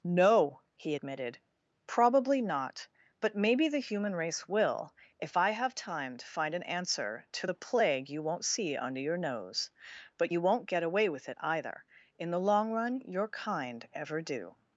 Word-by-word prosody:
"No," 175 -5 +6
he 155 -2 -3
admitted. 135 -3 -6 0.5
"Probably 265 +3 +5
not. 210 -4 -3 0.3
But 215 -1 0
maybe 235 +10 +5
the 295 -2 0
human 205 -5 -2
race 165 -1 -2
will, 210 +3 +1 0.3
if - - -7
I - - +6
have 255 +4 -1
time 145 - -5
to - - -12
find 160 0 -2
an 175 - -3
answer 175 - -2
to 185 - -4
the 185 - -1
plague 160 - +2
you 150 +2 -6
won't 160 +3 -3
see 145 -4 +1
under 130 +2 -4
your 155 +5 -1
nose. 125 - -3 0.5
But 170 0 +1
you 170 0 +1
won't 205 +7 +3
get 175 -2 0
away 195 +6 +3
with - - -8
it, - - -9
either. - - -3 0.3
In 170 -1 -5
the 175 - +1
long 205 +3 +3
run, 240 +3 -1
your 205 -4 -3
kind 130 - -5
ever 155 +2 -5
do." 155 -3 -7
180 Hz, 180 wpm, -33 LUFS, 155-215 Hz, 0.5 s, No